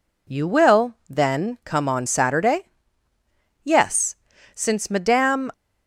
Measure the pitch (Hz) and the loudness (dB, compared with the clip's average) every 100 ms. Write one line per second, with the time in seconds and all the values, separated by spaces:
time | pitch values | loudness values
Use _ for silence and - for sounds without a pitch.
0 | _ _ _ 135 160 269 320 214 240 - | _ _ _ -8 -2 4 6 6 2 -8
1 | _ 147 139 135 202 240 - 151 139 127 | _ -2 0 0 -4 -8 -4 -2 -2 -2
2 | 123 - 127 147 214 330 - _ _ _ | -2 0 0 2 0 0 -6 _ _ _
3 | _ _ _ _ _ _ 277 311 - - | _ _ _ _ _ _ 0 0 2 -4
4 | - - _ _ - - - 214 - 196 | -6 -10 _ _ -20 -8 -4 -4 -4 -4
5 | 185 247 262 269 262 _ _ _ | 0 2 2 -2 -6 _ _ _